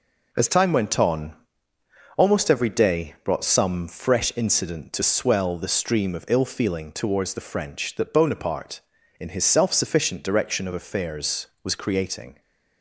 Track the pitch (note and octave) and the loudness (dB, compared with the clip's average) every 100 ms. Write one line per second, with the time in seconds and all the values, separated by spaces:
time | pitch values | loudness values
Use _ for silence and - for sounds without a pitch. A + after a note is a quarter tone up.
0 | _ _ _ - A#2 F3+ F#3 D3 G#2+ - | _ _ _ -2 2 4 4 2 2 2
1 | F#2+ D#2+ D2+ - _ _ _ _ _ _ | 2 2 -6 -12 _ _ _ _ _ _
2 | - - F#3+ G3+ - B2+ A#2+ G2 G#2 E2+ | -8 2 4 4 4 2 2 4 4 4
3 | D#2+ - - F2+ - - F#2+ F2+ E2+ - | -4 -8 -2 -2 2 2 2 0 -4 -6
4 | - A#2+ - - A2 - E2+ E2 C2 - | 0 2 2 -2 0 0 -2 -6 -8 -4
5 | F#2+ - B2+ G#2 F#2 F2 E2+ - - A2+ | -2 0 2 2 2 -2 -2 -4 0 0
6 | G2 E2+ - B2 C3 - A2 E2+ D#2 - | 0 -4 0 0 0 0 -2 -2 -8 -6
7 | A2 G2 F#2 - - G2 C#2+ C#2+ - - | -2 0 -2 -6 -8 -8 -8 -8 -8 -6
8 | - D3+ D#3+ A2 F2 D2 - - _ _ | 0 2 2 0 -4 -6 -8 -16 _ _
9 | _ _ F2 F2+ - D3+ F#3 - - D#3 | _ _ -10 -2 2 4 2 0 2 2
10 | - E2+ F#2+ G#2 - - F#2+ F2+ - G#2 | 0 -4 0 0 0 -4 -4 -8 -6 -6
11 | E2+ D2+ D2 - - _ F#2 - - F#2+ | -4 -6 -6 -6 -10 _ -6 -4 -2 -2
12 | F#2 - B1 - _ _ _ _ | -2 -8 -12 -20 _ _ _ _